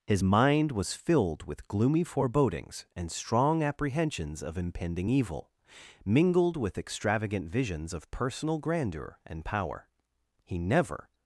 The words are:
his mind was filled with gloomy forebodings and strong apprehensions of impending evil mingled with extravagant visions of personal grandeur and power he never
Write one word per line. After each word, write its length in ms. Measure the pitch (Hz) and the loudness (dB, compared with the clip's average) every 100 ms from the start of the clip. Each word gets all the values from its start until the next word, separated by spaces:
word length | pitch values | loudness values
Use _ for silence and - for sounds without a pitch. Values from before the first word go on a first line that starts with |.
his 180 | - 101 | 2 2
mind 500 | 95 104 135 147 151 | 6 6 6 4 2
was 240 | 110 90 | 0 -4
filled 480 | - - 165 90 76 | -4 2 4 4 -2
with 240 | 76 73 - | -8 -12 -4
gloomy 380 | 101 123 160 | 2 4 4
forebodings 800 | 175 - 131 147 127 78 - - - | 0 -2 0 2 2 0 -8 -16 -14
and 160 | - 85 | -10 -8
strong 520 | - - 113 139 160 | -8 0 2 2 2
apprehensions 800 | 147 - 147 139 160 - 76 78 | -2 -2 -4 0 -2 -2 -6 -6
of 140 | 71 85 | -6 -4
impending 540 | 90 - 87 85 95 | -4 -4 -4 -2 2
evil 420 | 135 113 71 - _ _ - - - | 2 0 -6 -10 _ _ -20 -20 -10
mingled 500 | - 120 180 180 175 | 2 4 6 4 2
with 220 | 170 101 90 | 0 -4 -4
extravagant 720 | - - 110 107 104 101 82 | -10 -4 0 0 0 -4 -2
visions 440 | 110 123 80 80 | -2 -2 -4 -6
of 180 | 82 - | -10 -10
personal 480 | - 127 - 156 160 | -6 -6 -4 -4 -2
grandeur 600 | 147 165 120 80 - - | -2 -2 -2 -4 -10 -16
and 180 | - 80 | -12 -10
power 460 | - 104 82 50 _ _ _ _ _ _ | -4 -4 -4 -6 _ _ _ _ _ _
he 160 | _ 90 | _ -4
never 500 | 87 151 143 65 - _ | 0 0 0 -6 -14 _